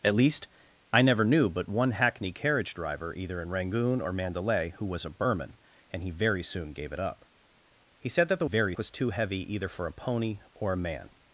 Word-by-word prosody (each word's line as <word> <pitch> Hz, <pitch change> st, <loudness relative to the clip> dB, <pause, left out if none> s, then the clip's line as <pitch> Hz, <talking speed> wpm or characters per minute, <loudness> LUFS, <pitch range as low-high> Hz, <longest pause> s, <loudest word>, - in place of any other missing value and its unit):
At 105 Hz, 0 st, +5 dB
least, 140 Hz, +6 st, +5 dB, 0.5 s
I 120 Hz, -, +10 dB
never 125 Hz, -3 st, +6 dB
knew 145 Hz, +7 st, +6 dB
but 90 Hz, +2 st, -4 dB
one 125 Hz, +5 st, +2 dB
hackney 115 Hz, -4 st, +2 dB
carriage -, -, 0 dB
driver 85 Hz, 0 st, -6 dB
either 90 Hz, -1 st, -6 dB
in 85 Hz, -, -8 dB
Rangoon 115 Hz, +8 st, 0 dB
or 90 Hz, -, -3 dB
Mandalay 90 Hz, -1 st, -1 dB
who 105 Hz, -, -5 dB
was 90 Hz, -4 st, -3 dB
a -, -, -6 dB
Burman, -, -, -1 dB, 0.4 s
and -, -, -7 dB
he 95 Hz, -, -5 dB
very 95 Hz, +1 st, +1 dB
soon 85 Hz, -5 st, -3 dB
gave 75 Hz, +1 st, -9 dB
it -, -, -7 dB
up. -, -, -5 dB, 0.7 s
He 125 Hz, -, -6 dB
said 170 Hz, +6 st, +5 dB
that 190 Hz, -2 st, +1 dB
the 160 Hz, -, +1 dB
very 110 Hz, -, +2 dB
was -, -, -2 dB
too 125 Hz, -2 st, -1 dB
heavy 100 Hz, -4 st, -3 dB
either 100 Hz, -2 st, -3 dB
for -, -, -6 dB
a -, -, -6 dB
pony 115 Hz, -4 st, -3 dB
or 100 Hz, -3 st, -2 dB
a 95 Hz, -, -2 dB
man. 85 Hz, -6 st, -6 dB
100 Hz, 215 wpm, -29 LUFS, 90-120 Hz, 0.7 s, I